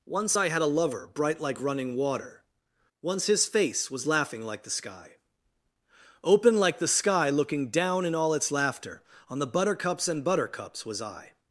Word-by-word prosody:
Once 210 +1 0
I 200 -4 +3
had 165 0 0
a 150 -1 +1
lover 165 0 -1
bright 150 +1 -2
like 135 -5 -4
running 130 -2 -4
water, 135 -1 -4 0.6
Once 185 +2 -2
his 210 -1 +5
face 220 - +1
was 135 -1 -7
laughing 145 -7 0
like 110 -2 -9
the - - -19
sky; - - -7 1.1
Open 215 +1 +6
like 180 -4 +3
the 170 - -2
sky 175 -5 +4
looking 145 -3 -1
down 180 +2 +1
in 165 - -1
all 160 -1 +1
its 145 - 0
laughter 140 -3 -3 0.2
On 130 - -8
the 145 - -1
buttercups 180 - 0
and 155 -5 -3
buttercups - - -3
was 110 0 -6
I. 105 -2 -12
155 Hz, 175 wpm, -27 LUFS, 140-180 Hz, 1.1 s, Open